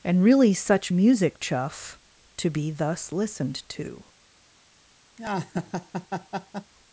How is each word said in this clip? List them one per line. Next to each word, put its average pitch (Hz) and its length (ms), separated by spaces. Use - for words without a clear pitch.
And 180 200
really 240 300
such - 380
music 190 500
chuff - 600
to 175 120
be 151 220
thus 156 400
listened 151 580
to. - 340